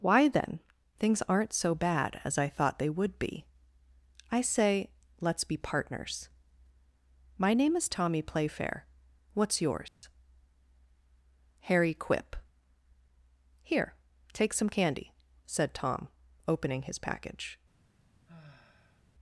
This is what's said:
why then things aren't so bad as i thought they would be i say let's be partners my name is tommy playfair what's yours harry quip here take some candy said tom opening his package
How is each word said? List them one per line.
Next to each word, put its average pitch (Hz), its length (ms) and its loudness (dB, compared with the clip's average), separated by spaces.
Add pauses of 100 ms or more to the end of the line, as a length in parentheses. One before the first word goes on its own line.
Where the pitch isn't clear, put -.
why 226 280 6
then - 320 0 (360)
things 214 320 2
aren't 202 240 2
so 170 220 0
bad 156 480 0
as 143 160 0
i 143 100 2
thought 143 300 0
they 143 100 0
would 185 300 -2
be - 260 -6 (840)
i 233 100 0
say 202 480 2 (300)
let's 170 240 0
be 156 140 -2
partners - 680 -6 (1080)
my 196 160 2
name 285 220 4
is 339 120 0
tommy 170 360 0
playfair - 640 -4 (480)
what's 208 260 0
yours - 480 -4 (1600)
harry 170 240 4
quip - 420 -2 (1300)
here - 320 0 (400)
take 220 220 0
some 208 160 0
candy - 420 0 (320)
said - 300 -2
tom - 320 -4 (400)
opening 147 360 -2
his - 140 -8
package - 640 -8 (1600)